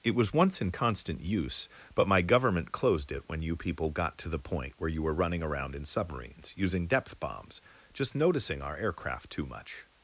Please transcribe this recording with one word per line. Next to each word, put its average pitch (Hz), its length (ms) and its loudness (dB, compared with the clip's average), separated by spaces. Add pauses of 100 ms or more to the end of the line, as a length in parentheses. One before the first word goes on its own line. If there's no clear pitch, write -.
It 113 120 2
was 113 180 4
once 185 280 4
in 92 100 0
constant 95 500 0
use, 80 480 -2 (260)
but - 140 4
my 95 140 6
government 104 500 4
closed 85 400 2
it 69 160 -6
when 80 140 -4
you 80 160 -2
people 80 320 -2
got 82 300 -2
to - 100 -8
the 78 100 -4
point 69 380 -6
where 80 120 -2
you 80 120 -2
were 78 120 0
running 85 300 0
around 69 320 -4
in 73 80 -8
submarines, 76 720 -4
using 92 320 0
depth - 320 0
bombs, 53 400 -8 (320)
just - 240 -2
noticing 143 460 2
our 73 160 -6
aircraft 85 520 -4
too 71 160 -4
much." - 440 -12 (140)